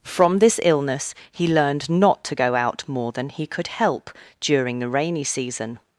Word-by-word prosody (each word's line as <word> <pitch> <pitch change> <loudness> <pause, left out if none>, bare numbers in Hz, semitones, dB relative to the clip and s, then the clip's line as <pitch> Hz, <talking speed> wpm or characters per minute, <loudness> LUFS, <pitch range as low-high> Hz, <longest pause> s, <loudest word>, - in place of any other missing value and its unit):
From 180 +1 +3
this 225 0 +6
illness 140 -5 +1 0.2
he 175 - -2
learned 145 -3 +1
not 185 +3 +4
to 150 - -5
go 125 -2 +1
out 120 +3 -1
more 120 -4 -4
than 130 +2 -6
he 155 +1 -7
could 170 +3 -6
help - - -1 0.3
during 130 -4 0
the 120 - -4
rainy 145 +4 -2
season. 120 -3 -4
140 Hz, 180 wpm, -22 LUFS, 125-165 Hz, 0.3 s, this